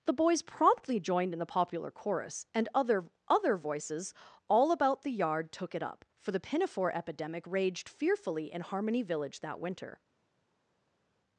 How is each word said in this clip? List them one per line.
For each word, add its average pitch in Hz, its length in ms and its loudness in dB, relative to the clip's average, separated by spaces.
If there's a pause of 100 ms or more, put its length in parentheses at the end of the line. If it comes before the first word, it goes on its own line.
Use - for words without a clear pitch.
The 320 80 0
boys 320 280 4
promptly 311 580 2
joined 180 320 0
in 165 80 -6
the 170 60 -2
popular 170 460 -2
chorus, - 600 -6
and 226 200 2
other 226 320 2 (220)
other 349 280 4
voices 151 600 -6 (340)
all 254 220 6
about 277 320 2
the 277 80 -4
yard 160 400 0
took - 240 -8
it 156 80 -2
up, - 220 -10 (120)
for - 140 -6
the 185 80 0
"Pinafore" 269 580 0
epidemic 165 500 -6
raged 185 440 -2
fearfully 208 600 -2
in 175 120 -8
Harmony 220 420 -2
Village 151 380 -4
that 147 180 -8
winter. - 400 -8 (1400)